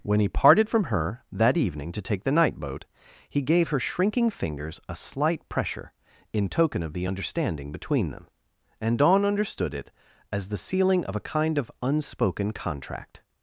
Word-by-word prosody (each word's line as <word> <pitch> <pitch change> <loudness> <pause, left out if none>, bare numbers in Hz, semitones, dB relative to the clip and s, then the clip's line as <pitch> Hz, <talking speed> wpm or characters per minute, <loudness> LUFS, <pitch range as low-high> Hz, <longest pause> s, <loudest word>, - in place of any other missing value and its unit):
When 105 +1 +2
he 105 -2 +3
parted 160 - +7
from 225 -3 +2
her 85 - -2
that 115 +7 +3
evening 85 - -1
to 105 - -5
take 100 0 -3
the 135 - +1
night 165 +1 +4
boat, 70 -3 -8 0.4
he 145 - 0
gave 165 +5 +3
her 145 - +1
shrinking 215 - +1
fingers 75 - -5
a - - -6
slight 155 +3 -1
pressure - - -4 0.4
in 100 -3 0
token 165 - +1
of 80 -2 -6
the 90 +1 -3
understanding 95 - -3
between - - -1
them, - - -15 0.5
and 115 +2 +1
Dawn 185 +9 +5
understood 205 0 -1
it - - -8 0.4
as 100 -1 -3
the 105 - -3
sealing 185 - +2
of 95 - -4
a - - -7
kind 155 0 +1
of 130 - -3
unspoken 110 - 0
contract. 70 - -8
125 Hz, 180 wpm, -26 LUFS, -, 0.5 s, parted